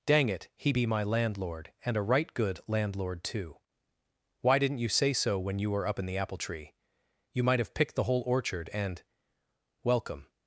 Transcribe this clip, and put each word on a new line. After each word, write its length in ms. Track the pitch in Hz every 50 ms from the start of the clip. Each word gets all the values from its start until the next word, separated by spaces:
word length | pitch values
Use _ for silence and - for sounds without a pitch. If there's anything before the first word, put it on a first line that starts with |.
| _
"Dang 240 | - 147 151 139 113
it, 200 | 95 87 - - _
he 160 | _ - 143
be 180 | 127 123 120
my 160 | 113 113 107
landlord, 680 | 104 104 107 117 117 110 101 98 95 85 82 80 78 - _ _ -
and 120 | 123 117
a 60 | 110
right 300 | 101 101 123 143 160 -
good 280 | _ - 113 98 92 - -
landlord 580 | - 107 110 107 101 95 98 95 90 92 87 -
too 340 | - - 110 90 80 - _ _ _ _ _ _ _ _ _ _ _ _ _ _ _ _ _
why 180 | - 123 135 139
didn't 200 | 139 131 139 120
you 100 | 117 110
say 240 | - - 139 139
so 260 | 135 - - 120 101 95
when 200 | 92 98 98 101
you 120 | 101 104
were 160 | 101 101 92
up 120 | 98 104 98
in 80 | 92
the 100 | 92 92
apple 220 | 95 98 - 95 90
tree? 340 | - - 85 78 76 - _ _ _ _ _ _ _ _ _ _ _ _
You 100 | _ 123
might 160 | 120 123 127 120
have 160 | 113 - _
picked 220 | - 151 - -
the 80 | - 101
whole 180 | 107 127 127 -
orchard 460 | 123 123 131 - - - 87 82 -
and 300 | - 104 101 95 90 - _ _ _ _ _ _ _ _ _ _ _ _ _ _ _ _
welcome." 460 | _ 120 123 117 - - 85 71 65 _ _ _ _